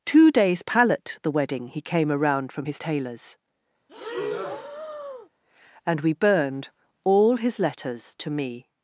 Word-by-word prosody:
Two 315 +1 +9
days 195 -9 +3
pallet 240 +1 +2
the 155 - -2
wedding 140 -4 -2
he 150 +4 -9
came 160 -1 0
around 140 -2 0
from 150 - -8
his 145 0 -7
tailor's, 135 -7 -6 2.5
and 170 -3 -1
we 160 +1 +2
burned 150 -6 +1 0.3
all 205 +6 +5
his 235 -2 -3
letters 130 - -4
to 155 - -6
me. 130 -4 -6
155 Hz, 130 wpm, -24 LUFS, 135-195 Hz, 2.5 s, Two